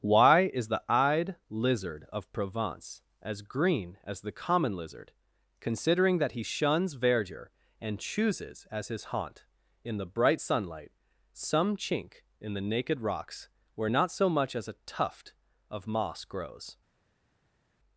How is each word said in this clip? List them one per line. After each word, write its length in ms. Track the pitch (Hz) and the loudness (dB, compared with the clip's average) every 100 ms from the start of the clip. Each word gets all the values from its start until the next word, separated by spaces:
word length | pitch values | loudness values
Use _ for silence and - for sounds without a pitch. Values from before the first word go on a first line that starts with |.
Why 480 | 107 107 127 165 190 | 6 8 8 8 4
is 160 | 127 110 | -2 -2
the 140 | 107 - | -2 2
Eyed 460 | 120 139 156 170 180 _ | 2 4 2 -2 -10 _
Lizard 600 | 107 123 120 92 78 - | 0 2 2 -2 -10 -8
of 200 | 107 - | -8 -6
Provence 680 | - 98 113 104 - - - _ _ | -4 -4 -2 -4 -4 -14 -18 _ _
as 220 | - 104 | -8 -8
green 560 | 104 131 180 139 87 95 | -6 0 2 2 -2 -12
as 180 | - 101 | -8 -6
the 100 | 104 | -6
Common 440 | - - 180 135 | -8 0 2 2
Lizard, 360 | 95 80 60 - _ _ _ _ _ | -2 -6 -10 -18 _ _ _ _ _
considering 580 | 127 113 - 175 185 180 | -4 0 2 4 4 4
that 140 | 143 | 0
he 100 | 117 | -2
shuns 540 | 110 - 147 160 190 | -6 0 2 2 0
verdure 560 | 139 123 120 92 71 - _ _ _ | 2 4 4 0 -8 -14 _ _ _
and 200 | 110 104 | -6 -6
chooses 680 | - - 220 - 69 73 - | -4 0 2 0 -6 -12 -8
as 160 | 107 - | -8 -6
his 180 | 110 | -6
haunt, 400 | - 113 80 - _ _ _ _ | -4 -4 -4 -10 _ _ _ _
in 140 | 117 107 | -6 -4
the 100 | 90 | -4
bright 340 | 113 123 156 | 4 4 4
sunlight, 520 | - 135 92 78 76 _ _ _ _ | 0 0 -2 -10 -14 _ _ _ _
some 420 | - - 156 196 208 | -8 0 2 2 -2
chink 460 | - 143 - - _ _ | -2 -4 -4 -18 _ _
in 140 | 107 | -6
the 80 | 98 | -4
naked 400 | 101 113 131 147 | 0 0 0 -2
rocks 480 | 107 87 - - - _ _ | -2 -4 -8 -14 -18 _ _
where 160 | - 107 | -4 2
not 240 | 123 175 | 2 2
so 160 | - 190 | 2 2
much 260 | 156 135 | 2 0
as 140 | 120 107 | -4 -8
a 80 | - - | -12 -14
tuft 480 | - - - - _ _ _ _ | -4 -4 -4 -20 _ _ _ _
of 160 | 104 101 | -10 -4
moss 380 | 110 95 80 - | -2 -2 -6 -8
grows? 500 | 95 73 58 - - _ _ _ _ _ _ _ _ _ _ _ | -8 -8 -12 -18 -18 _ _ _ _ _ _ _ _ _ _ _